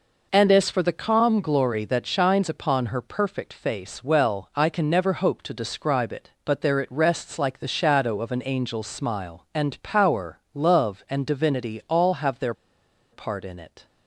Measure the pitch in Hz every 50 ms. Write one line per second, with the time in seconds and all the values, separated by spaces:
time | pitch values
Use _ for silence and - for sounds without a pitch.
0 | _ _ _ _ _ _ - 196 202 190 196 196 185 - - 190 165 170 - -
1 | - - 220 220 233 240 220 214 - 156 147 139 131 123 113 107 107 - 127 120
2 | - - - - 180 185 196 202 196 - 156 - - 160 139 131 123 110 95 127
3 | - _ - - 104 196 _ - 104 _ - - _ 143 113 101 92 - - -
4 | - 131 156 151 135 113 104 98 92 _ _ 143 151 165 - - 156 147 165 180
5 | 175 190 175 - 190 175 117 - - - 123 107 113 - - - - 156 139 127
6 | 120 107 104 - _ - _ _ _ - 143 - - 147 139 139 127 - 123 143
7 | 156 165 165 - - - - - 147 135 - - - 131 - - - 156 143 139
8 | 127 117 107 101 113 - 123 123 - 131 135 131 127 - 117 110 107 - - -
9 | 143 123 110 101 92 85 82 80 _ _ _ 151 151 143 - - - - - 214
10 | 202 175 127 101 90 82 - _ _ _ _ 139 151 170 180 156 123 107 98 -
11 | - - 139 139 135 - 147 131 156 156 139 127 120 113 110 107 _ - - 170
12 | 175 185 180 131 151 139 127 _ 135 120 113 _ _ _ _ _ _ _ _ _
13 | _ _ _ - - 120 104 98 92 92 90 90 82 - _ - - _ _ _
14 | _